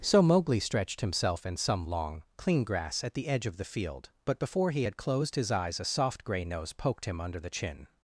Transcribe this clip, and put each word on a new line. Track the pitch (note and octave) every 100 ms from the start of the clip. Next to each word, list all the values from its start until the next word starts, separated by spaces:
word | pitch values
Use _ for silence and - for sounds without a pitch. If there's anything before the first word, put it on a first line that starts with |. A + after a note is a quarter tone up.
So | - G#3
Mowgli | E3 F3+ D#3+ A2+
stretched | - A#2 F#2+ -
himself | G#2 - G2 E2+
in | F#2 F2
some | - G2
long, | E2 E2+ D#2 D#2 -
clean | - - D#3+
grass | A2 F#2 D#2+ -
at | A#2+
the | - D3
edge | C3+
of | A2 E2+
the |
field, | F#2+ - F2 C2+ - _
but | - C3+
before | D3+ F#3 F#3
he | C#3+
had | A#2
closed | - - C3 D3
his | - A2+
eyes | G2+ F2 -
a |
soft | - - C3 -
gray | - F#2+
nose | E2+ E2+ D#2+
poked | - C#3 A#2
him | - F2
under | F2 F2
the | F2
chin. | - F2+ C#2+ D2 _